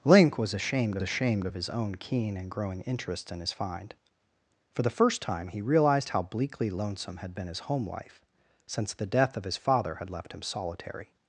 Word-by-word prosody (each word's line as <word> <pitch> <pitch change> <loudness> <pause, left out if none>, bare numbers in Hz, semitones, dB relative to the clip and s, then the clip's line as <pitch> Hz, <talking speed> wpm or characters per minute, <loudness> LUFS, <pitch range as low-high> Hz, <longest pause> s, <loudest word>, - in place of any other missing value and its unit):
Link 170 -2 +10
was 105 -3 0
ashamed 105 0 0
ashamed 105 -1 +1
of 95 - -5
his 90 -1 -3
own 110 -4 -2
keen 110 +1 -2
and 95 0 -8
growing 95 -2 -4
interest 120 -6 -5
in 90 - -8
his 85 - -2
find. - - -7 0.8
For - - +1
the 120 - +2
first 235 +1 +4
time 90 -3 -4
he 100 +3 -7
realized 145 +2 +5
how - - +1
bleakly 110 +4 -2
lonesome 100 0 -5
had 95 -2 -10
been 95 - -6
his 90 +8 -8
home 135 -8 0
life, 85 - -11 0.5
since 110 -2 -3
the 105 - -5
death 130 +5 +3
of 110 - -5
his 95 - -1
father 120 -12 +2
had 90 - -9
left 85 -2 -9
him - - -13
solitary. 85 0 -6
105 Hz, 200 wpm, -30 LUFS, 95-125 Hz, 0.8 s, Link